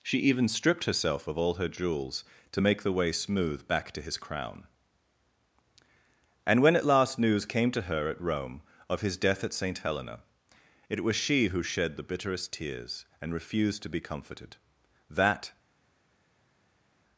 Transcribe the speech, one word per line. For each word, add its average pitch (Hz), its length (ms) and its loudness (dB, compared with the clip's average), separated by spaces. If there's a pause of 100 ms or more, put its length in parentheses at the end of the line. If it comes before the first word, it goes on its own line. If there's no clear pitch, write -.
She - 160 0
even 127 280 4
stripped 170 380 2
herself 80 420 0
of 78 100 -4
all 85 180 2
her 90 120 -2
jewels 78 580 -4 (280)
to - 100 -2
make 101 240 4
the 101 80 2
way 90 200 2
smooth 85 560 -2
back 80 240 -2
to 73 100 -8
his 76 160 -8
crown. 64 480 -8 (1800)
And 117 160 6
when 165 140 8
at - 100 2
last 135 340 4
news 107 260 4
came 120 260 2
to 113 120 -2
her 80 260 0
at 76 120 -6
Rome 71 400 -2 (280)
of 92 120 0
his 95 160 -2
death 98 260 2
at - 100 -4
Saint 92 260 -4
Helena 65 420 -6 (640)
it 104 160 -4
was 107 120 2
she 135 320 2
who 87 160 0
shed 82 340 -2
the 71 60 -10
bitterest 90 500 -6
tears 64 520 -8 (140)
and 82 140 -6
refused 104 500 -2
to - 60 -10
be 80 120 -4
comforted. - 560 -12 (520)
That 95 440 2 (1600)